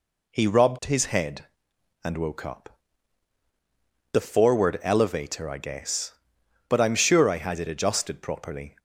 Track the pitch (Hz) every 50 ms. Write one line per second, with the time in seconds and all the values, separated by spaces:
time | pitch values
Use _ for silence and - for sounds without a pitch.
0 | _ _ _ _ _ _ _ - 113 104 98 117 123 127 127 - - - 143 131
1 | - - - 95 82 76 71 - - _ _ _ _ _ _ _ _ _ _ _
2 | _ 82 82 80 82 78 73 - - 76 64 - _ - _ _ _ _ _ _
3 | _ _ _ _ _ _ _ _ _ _ _ _ _ _ _ _ _ _ _ _
4 | _ _ - 113 - - - 104 110 120 127 113 98 87 85 82 - 90 104 110
5 | 113 92 85 80 73 71 - - 82 76 69 69 - 73 67 67 - - - -
6 | - - _ _ _ _ _ _ _ _ _ _ _ _ 123 117 117 110 117 113
7 | - - 180 170 147 104 87 82 - 92 87 82 85 85 80 73 95 98 - -
8 | - - 78 - - - 78 - - 87 76 71 71 73 _ _